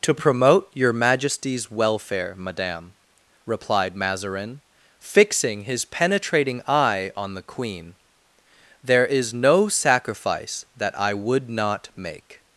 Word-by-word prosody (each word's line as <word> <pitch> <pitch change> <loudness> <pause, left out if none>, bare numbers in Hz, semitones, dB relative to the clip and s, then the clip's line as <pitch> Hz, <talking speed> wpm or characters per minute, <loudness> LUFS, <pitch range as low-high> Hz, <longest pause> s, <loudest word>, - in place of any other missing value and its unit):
"To 155 - +3
promote 150 +5 +4
your 125 -3 +2
majesty's 125 -1 0
welfare, 110 -4 -2
madame," 90 -1 -7 0.5
replied - - -2
Mazarin, 95 +5 -5 0.4
fixing 155 - +3
his 120 0 -3
penetrating 160 -9 0
eye 110 -10 +2
on 100 -1 -7
the 95 - -12
queen, 95 -9 -10 0.9
"there 125 -1 +4
is 125 -4 -1
no 140 - +5
sacrifice 125 -10 0
that - - -4
I 100 +1 0
would 120 +5 -2
not 105 -2 -3
make." - - -14
120 Hz, 115 wpm, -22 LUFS, 100-135 Hz, 0.9 s, no